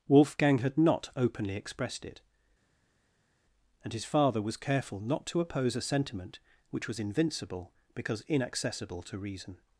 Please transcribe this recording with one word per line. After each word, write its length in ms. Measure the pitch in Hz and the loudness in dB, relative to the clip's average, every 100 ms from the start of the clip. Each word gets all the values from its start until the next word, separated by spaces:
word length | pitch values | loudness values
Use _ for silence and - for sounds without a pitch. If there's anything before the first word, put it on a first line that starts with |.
| - | 8
Wolfgang 520 | 139 147 - 147 135 | 8 8 4 4 4
had 180 | 131 151 | 2 4
not 320 | 165 131 - | 4 4 -2
openly 400 | - 123 - 101 | 0 0 0 -4
expressed 480 | 98 - - 120 - | -6 -10 -8 -6 -6
it, 180 | - - _ _ _ _ _ _ _ _ _ _ _ _ _ _ _ _ | -12 -14 _ _ _ _ _ _ _ _ _ _ _ _ _ _ _ _
and 100 | 101 | -8
his 120 | 113 | -8
father 360 | - 156 139 113 | 0 2 4 2
was 160 | 104 110 | -4 -4
careful 420 | - 139 - 98 | -2 -2 -2 -8
not 260 | 110 156 - | -4 -4 -2
to 140 | 170 | -4
oppose 340 | 170 143 127 | -2 0 -2
a 60 | 117 | -2
sentiment 580 | - 139 135 98 90 - _ _ _ | -2 -2 -2 -6 -12 -16 _ _ _
which 180 | - - | -8 -6
was 120 | 113 | -6
invincible 760 | 104 104 160 - 92 92 92 _ _ | -4 0 0 -2 -8 -10 -10 _ _
because 280 | - - 110 - | -10 -6 -6 -2
inaccessible 760 | 147 123 - 123 - 104 90 | -2 -2 -4 -6 -8 -10 -10
to 140 | - 101 | -10 -10
reason. 400 | 101 95 - 90 _ | -8 -10 -14 -16 _